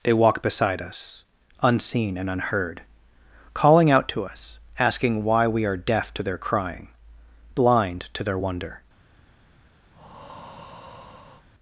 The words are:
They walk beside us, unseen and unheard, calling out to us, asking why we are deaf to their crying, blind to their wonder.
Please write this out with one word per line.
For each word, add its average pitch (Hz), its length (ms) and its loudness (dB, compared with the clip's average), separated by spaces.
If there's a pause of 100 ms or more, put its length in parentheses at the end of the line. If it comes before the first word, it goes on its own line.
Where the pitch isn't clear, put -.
They 117 100 2
walk 113 280 4
beside 98 400 0
us, - 420 -10 (380)
unseen 117 560 2
and 95 120 -6
unheard, 92 540 -6 (680)
calling 156 380 6
out 135 180 4
to 110 140 -6
us, - 360 -10 (180)
asking 117 460 0
why 113 240 2
we 110 180 -2
are 98 100 -2
deaf 98 380 -2
to 104 100 -8
their 95 140 -4
crying, 92 520 -6 (640)
blind 113 580 2
to - 100 -10
their 98 160 -2
wonder. 90 480 -8 (2750)